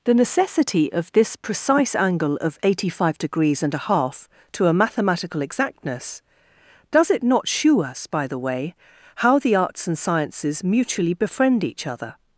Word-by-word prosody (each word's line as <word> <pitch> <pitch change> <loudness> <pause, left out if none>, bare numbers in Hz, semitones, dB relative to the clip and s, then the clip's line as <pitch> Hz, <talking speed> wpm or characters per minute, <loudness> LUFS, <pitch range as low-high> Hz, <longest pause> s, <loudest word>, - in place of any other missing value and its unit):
The 240 - +3
necessity 250 - +2
of 170 +1 -4
this 220 0 +4
precise 270 +3 +1
angle 170 -6 0
of 160 -1 -4
eighty 195 -3 0
five 165 -4 0
degrees 155 -2 0
and 150 -2 -2
a 155 - -5
half 160 -11 -1 0.2
to 185 - +1
a 165 - +4
mathematical 180 -5 0
exactness, 260 - -4 0.7
does 320 +5 +4
it 395 - +1
not 245 -1 +2
shew 305 -8 +4
us, 135 -5 -6
by 150 -3 -3
the 135 -1 -7
way, 130 +6 -5 0.4
how 245 +4 +4
the 250 -8 +2
arts 185 0 -1
and 160 -3 -2
sciences 150 -1 -2
mutually 185 -4 0
befriend 245 +5 +1
each - - -7
other? - - -9
180 Hz, 165 wpm, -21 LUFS, 155-240 Hz, 0.7 s, this